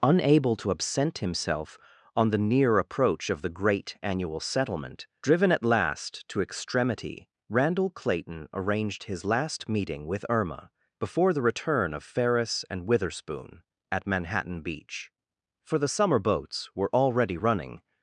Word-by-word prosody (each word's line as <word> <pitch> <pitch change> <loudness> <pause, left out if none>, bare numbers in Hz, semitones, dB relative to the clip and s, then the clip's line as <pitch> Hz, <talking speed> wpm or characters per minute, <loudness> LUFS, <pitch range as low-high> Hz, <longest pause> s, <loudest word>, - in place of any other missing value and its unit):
Unable 150 -7 +6
to 100 -2 -2
absent 140 - 0
himself 85 - -3 0.4
on 115 -1 +4
the 110 - +2
near 115 +1 +4
approach 95 - +1
of - - -2
the 90 - -4
great 100 +2 0
annual 90 -5 -3
settlement, 80 - -3 0.2
driven 175 +7 +5
at 165 - +3
last 115 -1 +1
to - - -2
extremity, 125 -3 -3 0.2
Randall 165 - +2
Clayton 85 - -4
arranged 105 +1 -2
his 95 -5 -7
last 120 +7 -1
meeting 95 -9 -3
with 100 +3 -4
Irma, 110 -8 -1 0.3
before 185 +3 +2
the 145 - -1
return 115 -2 +1
of - - -8
Ferris 120 -2 0
and 90 -2 -8
Witherspoon, 100 -9 -2 0.3
at - - -2
Manhattan 90 -2 -2
Beach. 75 -2 -8 0.5
For 160 - 0
the 145 -2 +1
summer 205 +2 +3
boats - - -2
were 100 +1 -1
already 125 -7 +3
running 90 - -1
110 Hz, 145 wpm, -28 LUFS, 90-130 Hz, 0.5 s, Unable